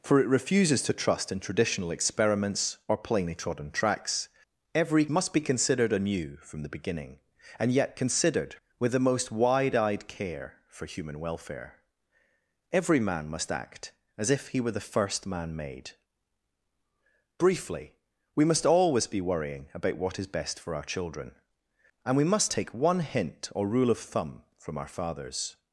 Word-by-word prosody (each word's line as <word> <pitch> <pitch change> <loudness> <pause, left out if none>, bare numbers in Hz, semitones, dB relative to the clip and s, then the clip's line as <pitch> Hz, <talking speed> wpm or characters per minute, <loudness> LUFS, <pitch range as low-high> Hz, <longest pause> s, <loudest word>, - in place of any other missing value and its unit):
For 140 -1 +5
it - - +3
refuses 150 - +4
to - - +1
trust - - 0
in 95 - -3
traditional 95 -3 0
experiments 100 +3 +1
or - - +2
plainly 85 -3 -2
trodden 75 -3 -7
tracks; - - 0 0.4
every 155 -1 +4
must 185 +4 +1
be 160 - +4
considered 125 -4 +3
anew 95 -9 -1
from 75 - -12
the 75 - -8
beginning, 70 -8 -8 0.4
and 115 +3 +1
yet 135 +2 +2
considered 135 +6 +1 0.2
with 125 -1 +1
the 130 - +2
most 125 -1 +2
wide 130 +4 +3
eyed 105 -2 +1
care - - -8
for - - -11
human 75 -1 -10
welfare; 85 0 -9 0.9
every 170 -4 +4
man 90 -9 -2
must 80 +1 -4
act - - -8 0.2
as 105 - -1
if 140 0 +1
he 130 - -1
were 120 -3 -3
the - - -2
first 100 -1 -1
man 85 -4 -6
made. 70 -4 -10 1.5
Briefly, 180 0 +1 0.4
we 150 - +6
must 165 0 +3
always 170 -9 +5
be 100 - -3
worrying 75 -6 -4
about - - -2
what 95 +1 -4
is 100 - -5
best - - -4
for 85 - -7
our 75 - -6
children, 85 -2 -7 0.7
and 130 +2 +2
we 145 - +5
must 205 +6 +4
take 105 -2 -2
one 170 +9 +3
hint 135 -6 -4
or 100 0 -1
rule 125 +1 +3
of - - +2
thumb 70 -4 -6 0.2
from 75 - -10
our 70 0 -7
fathers. 85 -5 -5
110 Hz, 165 wpm, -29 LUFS, 85-135 Hz, 1.5 s, we